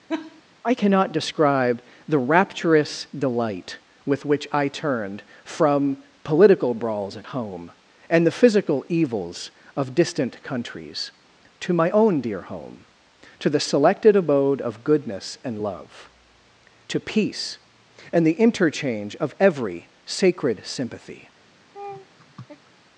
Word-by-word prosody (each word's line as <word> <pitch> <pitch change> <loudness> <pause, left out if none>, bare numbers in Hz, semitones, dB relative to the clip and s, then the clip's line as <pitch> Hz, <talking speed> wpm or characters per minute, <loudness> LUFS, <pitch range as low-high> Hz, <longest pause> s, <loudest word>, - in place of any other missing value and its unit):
I 235 +2 +2
cannot 195 -6 +2
describe 140 -6 +1 0.2
the 155 0 +2
rapturous 160 +1 +2
delight 120 -9 -4 0.3
with 140 +1 -2
which 145 0 0
I 145 -1 +1
turned 110 -9 -5 0.2
from 140 -3 +1 0.2
political 155 - +6
brawls 110 -3 -5
at 105 - -16
home, 95 -10 -9 0.4
and 165 0 +5
the 165 - +4
physical 200 - +3
evils 145 - -3 0.2
of 135 -2 -4
distant 175 +3 -1
countries, 120 - -8 0.5
to 180 - -2
my 170 +1 +2
own 210 -9 +4
dear 115 -4 -6
home, - - -15 0.5
to - - 0
the 150 - +1
selected 190 +8 +5
abode 140 -6 +3
of 120 -1 -7
goodness 145 -10 -1
and 110 -5 -7
love; 105 -1 -9 0.8
to - - -3
peace, - - -3 0.6
and 170 -1 +4
the 160 +1 +2
interchange 140 - +1
of 150 -5 -5
every 125 - +1 0.2
sacred 180 -3 0
sympathy. - - -9
145 Hz, 115 wpm, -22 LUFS, 120-165 Hz, 0.8 s, political